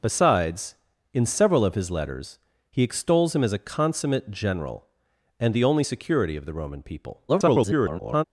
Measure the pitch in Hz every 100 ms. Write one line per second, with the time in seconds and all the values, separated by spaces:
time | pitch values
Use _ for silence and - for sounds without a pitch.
0 | 110 - 170 98 82 85 - _ _ _
1 | _ 127 117 - 208 160 101 101 90 85
2 | 69 65 69 - _ _ _ - 123 -
3 | - 170 170 156 117 101 - - 156 -
4 | 143 135 - 98 104 92 69 53 _ _
5 | _ _ _ _ 117 113 123 151 143 123
6 | - 156 87 76 73 80 73 71 - 80
7 | - - - 180 185 135 104 151 98 82
8 | 101 151 156